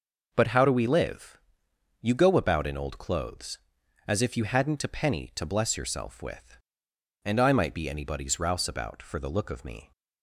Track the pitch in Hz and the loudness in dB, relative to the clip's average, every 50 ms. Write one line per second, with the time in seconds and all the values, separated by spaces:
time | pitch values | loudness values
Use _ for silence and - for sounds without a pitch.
0 | _ _ _ _ _ _ _ - 113 113 107 127 131 139 127 123 117 117 143 170 | _ _ _ _ _ _ _ 2 2 4 6 6 6 6 6 4 2 4 4 2
1 | - - - - - - - _ _ _ _ _ _ _ _ _ _ _ _ _ | 2 0 -4 -10 -16 -20 -20 _ _ _ _ _ _ _ _ _ _ _ _ _
2 | - 113 123 127 175 190 185 135 - 95 85 76 73 73 69 69 71 69 - - | -2 -2 2 6 6 6 6 4 2 2 0 2 0 -2 -4 -4 -6 -6 -8 -10
3 | - - 92 78 62 57 60 - - - - - _ _ _ _ _ _ _ _ | -4 -2 -2 -2 -2 -6 -10 -14 -14 -14 -14 -14 _ _ _ _ _ _ _ _
4 | _ - 107 98 123 120 - 117 110 101 - 131 135 147 151 139 - 123 - - | _ -2 0 0 0 0 0 -2 -2 2 0 0 2 0 -2 -4 -4 -6 -4 0
5 | - 147 107 73 64 - _ - 85 78 95 107 113 - - - 65 - - 67 | 0 0 0 0 -4 -8 _ -8 -6 -2 0 0 0 0 -4 -4 -4 -6 -6 -8
6 | 52 - - - - 60 - - _ - - - _ _ _ _ _ _ _ _ | -8 -10 -12 -12 -10 -10 -10 -12 _ -20 -20 -20 _ _ _ _ _ _ _ _
7 | _ _ _ _ _ 101 104 117 123 139 139 120 85 69 - 82 78 67 71 76 | _ _ _ _ _ 0 2 4 4 4 4 4 2 0 -2 -4 -6 -4 -6 -6
8 | 71 69 76 69 69 69 - - 85 87 - 104 - - - 65 57 55 - - | -4 -6 -6 -6 -2 -4 -2 0 0 0 0 -2 -4 -6 -4 -6 -8 -8 -10 -14
9 | - - - 78 67 69 78 98 - - 71 - - 65 55 55 - _ _ _ | -14 -10 -8 -6 -4 -2 -2 -2 -2 -2 -8 -10 -8 -12 -14 -14 -16 _ _ _
10 | _ _ _ _ | _ _ _ _